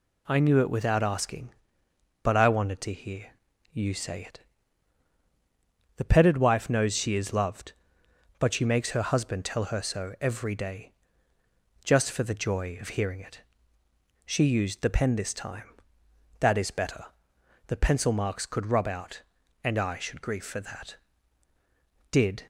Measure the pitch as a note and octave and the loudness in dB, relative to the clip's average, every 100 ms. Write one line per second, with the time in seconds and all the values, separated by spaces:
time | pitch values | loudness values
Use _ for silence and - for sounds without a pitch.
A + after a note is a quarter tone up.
0 | _ _ - C#3 D3 C#3 B2+ A2+ A2+ G#2+ | _ _ -2 2 6 6 4 0 0 0
1 | G#2+ G2 - - A#2+ _ _ _ _ _ | 0 -2 -6 -10 -14 _ _ _ _ _
2 | _ _ - G#2+ A#2 A2 G2 F#2 - F#2+ | _ _ 2 6 6 4 -2 -4 -8 -8
3 | - G2 - _ _ _ _ - G2+ F#2+ | -10 -12 -14 _ _ _ _ -4 -4 -4
4 | - F#2 F2+ - _ _ _ _ _ _ | -6 -10 -12 -20 _ _ _ _ _ _
5 | _ _ _ _ _ _ _ _ _ - | _ _ _ _ _ _ _ _ _ -10
6 | - D#3+ F3 C#3 B2+ A2+ - A#2 G#2+ G#2 | 6 8 8 6 4 4 0 2 2 0
7 | - G2 G2 G#2+ G2 - - _ _ _ | -2 -2 0 -2 -2 -4 -20 _ _ _
8 | _ _ _ _ B2+ - A#2 A#2+ - - | _ _ _ _ -2 0 0 0 0 -4
9 | G#2 C3 A#2 F#2+ - A#2 G2+ G#2+ - G2+ | 0 -2 -2 -6 -4 -6 -4 -4 -6 -8
10 | F#2+ - C3+ A#2 A2 G2+ F#2+ F#2+ - _ | -10 -4 -4 -4 -6 -6 -8 -10 -18 _
11 | _ _ _ _ _ _ _ _ - C#3 | _ _ _ _ _ _ _ _ 4 4
12 | - - A2+ G#2+ A2+ F#2+ F2+ F2+ G#2 - | 4 -4 -4 -4 -2 -2 -4 -10 -8 -4
13 | G2 F#2+ F#2+ - _ _ _ _ _ _ | -4 -6 -14 -20 _ _ _ _ _ _
14 | _ _ - - D3 A#2 G2+ - A2 - | _ _ -6 2 2 4 0 -2 0 2
15 | C3+ A2+ F#2+ - - F#2+ - _ _ _ | 2 0 -4 -8 -12 -14 -18 _ _ _
16 | _ _ _ _ A#2+ G#2 F#2+ - F#2 - | _ _ _ _ 2 2 -2 -4 -6 -8
17 | - _ _ _ _ _ - A#2+ - C#3+ | -18 _ _ _ _ _ -10 0 2 4
18 | B2+ G#2+ G2+ - - - G#2 A#2 G2+ F2+ | 2 0 -2 -4 -6 -6 0 0 0 -6
19 | F2+ - _ _ _ _ B2 G#2+ F#2+ F2 | -10 -18 _ _ _ _ -2 -2 -2 -4
20 | - - - G2+ - G#2 G2+ - - - | -10 -10 -8 -8 -8 -10 -10 -14 -16 -20
21 | _ _ _ _ _ _ _ _ _ _ | _ _ _ _ _ _ _ _ _ _
22 | _ C#3 G#2 G2 | _ 2 2 -2